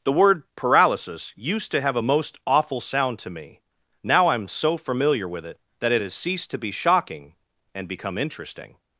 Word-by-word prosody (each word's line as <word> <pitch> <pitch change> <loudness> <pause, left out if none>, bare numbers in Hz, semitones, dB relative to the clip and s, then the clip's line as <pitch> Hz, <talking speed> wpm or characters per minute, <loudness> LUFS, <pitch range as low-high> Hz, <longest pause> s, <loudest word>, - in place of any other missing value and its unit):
The 135 - +1
word 195 +1 +5
'paralysis' - - +2
used 185 - -4
to - - +1
have 140 -2 0
a 120 - 0
most 140 +6 0
awful 150 -4 +2
sound 130 -2 -2
to - - -10
me; 85 - -15 0.4
now 180 0 +5
I'm 115 -10 0
so 155 - 0
familiar 130 - -1
with 85 -1 -9
it 85 - -13 0.2
that 120 - 0
it 115 -3 +3
has 95 -3 -7
ceased 180 - -3
to - - -4
be 110 -3 -6
shocking 75 -5 0 0.4
and - - -9
become - - -7
interesting. - - -8
135 Hz, 185 wpm, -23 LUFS, 105-155 Hz, 0.4 s, word